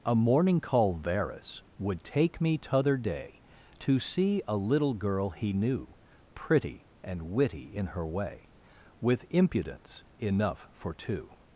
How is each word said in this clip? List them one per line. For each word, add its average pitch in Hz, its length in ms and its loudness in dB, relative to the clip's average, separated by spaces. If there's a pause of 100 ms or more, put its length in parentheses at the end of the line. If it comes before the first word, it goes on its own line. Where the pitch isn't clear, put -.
A 120 120 2
MORNING 147 460 6
CALL 110 320 4
Varus 85 680 -4 (160)
would 95 260 -4
take - 380 0
me 160 180 2
t'other 135 400 2
day - 460 -6 (380)
To 135 180 2
see 190 480 0
a 107 100 -2
little 131 380 0
girl 98 360 -2
he 104 220 -2
knew, 104 440 -2 (400)
Pretty - 520 0 (140)
and 90 220 -8
witty 98 500 -2
in 98 140 -2
her 82 180 -6
way, 90 440 -6 (500)
With 120 280 0
impudence - 760 -2 (140)
enough 98 520 0
for - 220 -8
two. - 440 -8 (180)